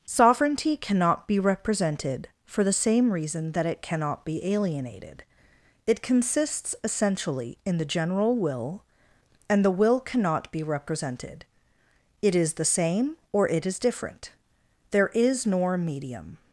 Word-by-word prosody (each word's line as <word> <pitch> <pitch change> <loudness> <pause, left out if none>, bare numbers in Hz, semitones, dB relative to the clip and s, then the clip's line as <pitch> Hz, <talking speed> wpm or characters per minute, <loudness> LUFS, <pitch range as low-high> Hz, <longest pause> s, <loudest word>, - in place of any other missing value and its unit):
Sovereignty 290 +5 +4
cannot 185 -10 +1
be 205 -1 +2
represented 190 - -1 0.2
for 210 - 0
the 195 0 +2
same 230 +4 +4
reason 160 -2 -4
that 165 0 -1
it 165 - -4
cannot 155 -4 -4
be 160 +1 -6
alienated; 175 - -4 0.6
it 225 0 +2
consists 255 +5 +1
essentially 180 - -2
in 180 -4 -1
the 160 - -2
general 185 +10 0
will, 155 - -4 0.6
and 200 -1 +4
the 190 -2 +4
will 220 +6 +4
cannot 215 -12 -1
be 160 -1 -4
represented; 150 -3 -6 0.8
it 205 -3 +4
is 165 -3 +3
the 160 -1 -4
same 190 - +2 0.2
or 200 -2 +3
it 165 +3 -1
is 185 0 -2
different; 240 +2 -4 0.6
there 200 -2 +4
is 250 +2 +2
nor 185 -2 +1
medium. 140 -8 -7
185 Hz, 140 wpm, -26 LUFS, 160-220 Hz, 0.8 s, Sovereignty